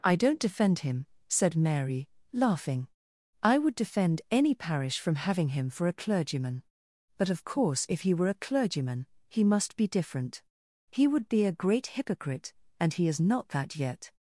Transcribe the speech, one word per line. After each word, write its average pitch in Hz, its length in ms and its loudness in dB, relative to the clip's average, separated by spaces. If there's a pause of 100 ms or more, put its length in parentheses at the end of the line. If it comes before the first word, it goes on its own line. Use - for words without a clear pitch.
"I 180 120 6
don't 269 240 2
defend 190 400 2
him," 131 260 -4 (220)
said 170 280 2
Mary, 143 540 0 (240)
laughing; 156 540 0 (560)
"I 233 140 6
would 294 180 0
defend 180 460 0 (100)
any 277 240 4
parish 139 440 -4
from 165 160 0
having 170 340 -2
him 131 200 -2
for 175 180 -2
a 175 60 0
clergyman." 139 720 -4 (540)
"But 190 120 0
of 180 140 -4
course 180 440 0
if 156 140 -4
he 190 120 2
were 180 160 0
a 202 40 -2
clergyman, 143 720 -2 (240)
he 220 140 2
must 208 320 2
be 220 120 0
different." 135 540 -4 (500)
"He 277 160 2
would 285 220 0
be 214 160 2
a 190 80 0
great 202 360 0
hypocrite; - 640 -6 (260)
and 165 160 2
he 175 140 2
is 156 120 -2
not 208 300 0
that 139 260 -6
yet." 131 340 -6 (180)